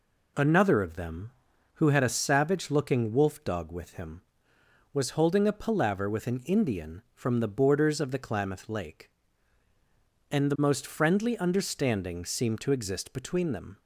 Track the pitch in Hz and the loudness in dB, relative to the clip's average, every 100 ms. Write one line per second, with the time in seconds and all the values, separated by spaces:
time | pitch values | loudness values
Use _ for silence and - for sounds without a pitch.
0 | _ _ _ - 143 165 202 123 90 82 | _ _ _ 0 4 4 6 4 0 -6
1 | 85 82 110 _ _ _ _ _ 156 143 | -8 -8 -12 _ _ _ _ _ 4 4
2 | 123 - - 139 151 185 - 143 139 131 | 2 0 2 2 2 -2 0 -2 2 0
3 | 113 120 151 147 - 87 82 87 82 - | 2 2 2 0 -6 -4 -6 -10 -12 -12
4 | 82 80 _ _ _ _ _ _ _ 139 | -12 -14 _ _ _ _ _ _ _ -4
5 | 127 - 165 196 208 208 - 214 113 95 | -2 2 2 4 2 0 -2 0 0 0
6 | 101 107 123 123 127 202 180 92 78 85 | -2 -2 -4 -6 0 0 0 -2 -8 -16
7 | _ _ 131 120 113 104 135 143 151 147 | _ _ -2 0 0 2 4 4 2 0
8 | 135 135 - 107 98 95 - 107 80 _ | -4 -6 -4 -4 -4 -6 -8 -8 -8 _
9 | - _ _ _ _ _ _ _ _ _ | -20 _ _ _ _ _ _ _ _ _
10 | _ _ _ 143 143 139 143 131 - - | _ _ _ 0 0 2 2 2 -4 0
11 | 156 202 233 226 180 185 - - 135 104 | 2 4 0 -2 0 0 -2 -2 0 0
12 | 90 87 87 - 117 110 - 135 98 92 | -4 -8 -8 -2 -2 -2 -2 -2 -2 -6
13 | - - - 180 175 98 82 92 | -6 -12 -4 -2 -2 -4 -8 -18